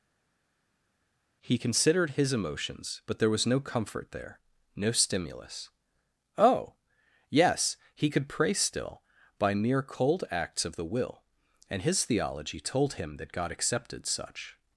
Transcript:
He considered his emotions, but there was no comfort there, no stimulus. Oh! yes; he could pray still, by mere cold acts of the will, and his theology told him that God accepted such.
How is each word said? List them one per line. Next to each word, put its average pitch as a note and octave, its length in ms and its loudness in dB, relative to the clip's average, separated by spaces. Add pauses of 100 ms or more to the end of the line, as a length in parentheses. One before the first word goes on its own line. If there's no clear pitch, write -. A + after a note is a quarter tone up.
(1400)
He B2 180 0
considered D#3 520 2
his C3+ 220 2
emotions, D#2 760 -4
but - 120 -4
there A2 120 6
was G#2+ 160 2
no B2+ 120 4
comfort - 520 -4
there, - 300 -12 (360)
no G2+ 140 0
stimulus. D2+ 800 -2 (680)
Oh! - 380 4 (560)
yes; - 460 2 (180)
he D3 160 0
could C#3+ 180 0
pray - 240 2
still, - 480 -2 (380)
by G2+ 160 4
mere A#2+ 260 2
cold C3+ 480 0
acts F2 380 -4
of D#2+ 100 -6
the E2+ 100 -4
will, G#2 380 -4 (480)
and F#2+ 120 -4
his E3+ 220 0
theology D2+ 540 -2
told C#3 360 0
him D2+ 240 -8
that D2+ 120 -10
God E2+ 220 -6
accepted - 520 -4
such. - 540 -8 (180)